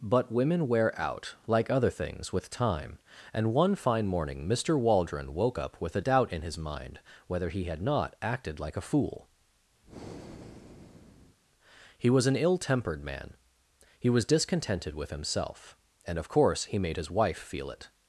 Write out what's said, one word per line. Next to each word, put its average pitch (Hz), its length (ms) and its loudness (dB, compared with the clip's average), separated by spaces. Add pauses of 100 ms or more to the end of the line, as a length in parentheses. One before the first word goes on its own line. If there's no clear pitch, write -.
But 120 280 2
women 143 360 2
wear 113 320 2
out, 73 360 -6 (100)
like 113 240 2
other 123 220 4
things, - 420 -6
with 92 160 -2
time; 90 480 -2 (360)
and 110 200 0
one 180 220 4
fine 113 320 0
morning 76 400 -2
Mister 123 280 0
Waldron 85 600 2
woke 117 240 0
up 67 240 -6
with 85 160 -4
a 98 40 2
doubt 127 320 2
in 80 120 -4
his 80 120 -6
mind 73 440 -8 (260)
whether 92 240 -2
he 92 140 -4
had 82 180 -6
not 113 400 -2
acted 104 380 -4
like 76 180 -6
a 95 80 -6
fool. - 420 -2 (2750)
He 120 100 2
was 127 180 6
an 135 100 4
ill 175 220 4
tempered 90 440 -2
man; 67 320 -10 (640)
he 123 100 2
was 120 160 4
discontented 143 720 0
with 73 160 -6
himself; - 680 -6 (280)
and 87 120 -4
of 80 120 -6
course 110 380 4
he 107 120 -4
made 85 160 -2
his 80 160 -6
wife 104 280 0
feel 67 320 -10
it. - 180 -14 (200)